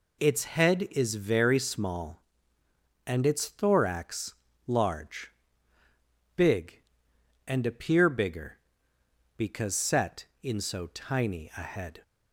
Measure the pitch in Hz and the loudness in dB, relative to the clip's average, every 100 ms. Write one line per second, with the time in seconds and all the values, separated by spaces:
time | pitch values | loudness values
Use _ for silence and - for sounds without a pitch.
0 | _ _ 147 131 - 160 165 185 190 139 | _ _ 2 2 -6 2 4 4 0 -2
1 | 117 107 101 113 117 131 127 - 98 87 | -2 -2 0 4 4 4 0 -4 -2 -4
2 | 80 82 _ _ _ _ _ _ _ _ | -8 -12 _ _ _ _ _ _ _ _
3 | - 127 135 147 - - 208 196 101 87 | -4 0 2 0 -6 0 4 4 4 -2
4 | - - - _ _ _ - 120 101 78 | -8 -10 -12 _ _ _ -2 2 2 -2
5 | 78 - - _ _ _ _ _ _ _ | -10 -16 -16 _ _ _ _ _ _ _
6 | _ _ _ - 175 101 82 - _ _ | _ _ _ 2 4 4 -2 -20 _ _
7 | _ _ _ _ - 131 117 113 - 165 | _ _ _ _ -4 -2 -2 -4 2 4
8 | 175 120 98 80 73 - _ _ _ _ | 4 2 -2 -4 -16 -18 _ _ _ _
9 | _ _ _ - 113 - 107 - - 147 | _ _ _ -6 -6 -4 -4 -2 0 0
10 | 90 - - _ 139 104 - 95 85 - | 0 -8 -20 _ -6 -6 -6 -8 -10 -12
11 | - 131 117 87 78 - 87 104 85 - | -6 -2 -2 -4 -12 -12 -12 -10 -12 -14
12 | _ _ _ | _ _ _